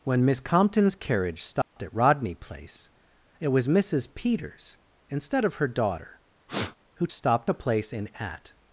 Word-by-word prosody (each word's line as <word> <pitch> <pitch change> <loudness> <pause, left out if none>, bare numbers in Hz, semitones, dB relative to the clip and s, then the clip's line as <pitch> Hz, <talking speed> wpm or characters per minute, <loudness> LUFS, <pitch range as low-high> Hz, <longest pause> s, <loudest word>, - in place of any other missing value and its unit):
When 125 -2 +3
Miss 135 -1 +4
Compton's 195 - +4
carriage 90 - -2
stopped - - -4
at - - -12
Rodney 120 - +4
Place, - - -14 0.5
it 145 - 0
was 130 -1 +3
Missus 160 -6 +3
Peters, 230 - -4 0.3
instead 145 - -1
of 210 - +1
her 145 - +1
daughter, 105 -9 -3 0.8
who 175 - 0
stopped 115 0 +1
a - - +3
place 110 -3 -1
in 105 -3 -6
at. - - -10
135 Hz, 150 wpm, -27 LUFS, 115-175 Hz, 0.8 s, Miss